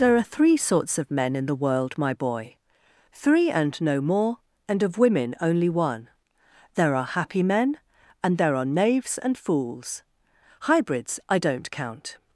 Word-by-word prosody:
"There 245 -1 +7
are 235 - +4
three 315 +8 +4
sorts 175 - +1
of 155 -4 -4
men 130 -2 0
in 135 0 -3
the 145 - -1
world, 130 -2 -1
my 140 -4 -1
boy, 120 -4 -5 0.6
three 315 +3 +3
and 145 - -1
no 145 -4 0
more 210 +9 0 0.3
and 205 -1 -1
of 200 -3 0
women 215 - +3
only 170 0 +2
one. 145 -10 -2 0.6
There 160 -6 +2
are 130 -1 -1
happy 180 +5 -2
men 225 +10 +2 0.5
and 185 -1 +1
there 155 -6 +3
are 130 0 -2
knaves 210 - +1
and 255 0 -2
fools. 130 -8 -4 0.6
Hybrids 285 - +1
I 195 - +4
don't 135 -7 -2
count. 115 -2 -9
165 Hz, 165 wpm, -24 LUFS, 135-215 Hz, 0.6 s, There